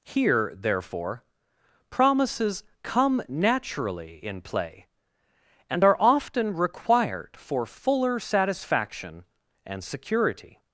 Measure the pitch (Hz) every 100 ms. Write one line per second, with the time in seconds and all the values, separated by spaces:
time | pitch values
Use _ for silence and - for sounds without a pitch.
0 | - 269 240 120 104 90 107 95 - 90
1 | 87 120 _ _ _ _ _ _ _ -
2 | 262 269 269 - 214 190 - _ - 240
3 | 269 156 151 139 202 254 - - 113 87
4 | 82 82 104 95 - 101 82 90 _ _
5 | _ _ _ _ _ _ _ 175 196 -
6 | 226 285 - 254 220 170 175 - - 240
7 | 175 92 76 - - 135 117 - - 269
8 | 254 240 - 202 190 185 - 135 107 -
9 | 87 82 - _ _ _ - 98 90 135
10 | - 226 190 98 - - _